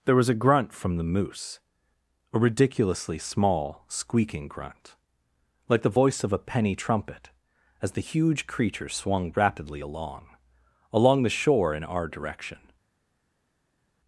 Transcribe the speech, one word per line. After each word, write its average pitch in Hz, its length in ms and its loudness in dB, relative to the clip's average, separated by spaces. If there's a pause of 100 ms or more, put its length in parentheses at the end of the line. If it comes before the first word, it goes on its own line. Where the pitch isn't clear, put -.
There 131 100 6
was 123 140 4
a 123 60 2
grunt 123 380 2
from 90 240 -2
the 82 60 -2
moose 85 560 -4 (720)
a 113 60 2
ridiculously 110 800 2
small, 85 720 0
squeaking 107 580 -2
grunt, - 480 -14 (720)
like 117 140 2
the 104 180 2
voice 131 260 2
of 98 80 -2
a 98 140 -2
penny 104 300 0
trumpet - 560 -4 (500)
as 101 120 -4
the - 140 -6
huge 156 380 0
creature - 420 -4
swung 92 460 -4
rapidly 80 480 -2
along 73 560 -12 (580)
along 127 300 6
the 110 140 0
shore 95 380 2
in 76 100 -6
our 85 240 -4
direction. - 600 -12 (1400)